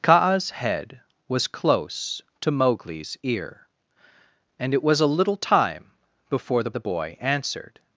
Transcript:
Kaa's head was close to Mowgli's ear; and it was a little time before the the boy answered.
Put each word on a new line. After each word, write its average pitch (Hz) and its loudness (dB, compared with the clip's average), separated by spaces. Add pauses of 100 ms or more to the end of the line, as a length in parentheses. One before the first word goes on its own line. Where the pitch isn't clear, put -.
Kaa's 175 4
head 104 -6 (260)
was 127 0
close - -2 (200)
to 156 0
Mowgli's 117 -2
ear; 110 -6 (920)
and 131 -2
it 135 2
was 151 4
a 156 4
little 185 2
time 101 0 (380)
before 127 0
the 110 -4
the 110 -6
boy 85 -4
answered. - -6 (160)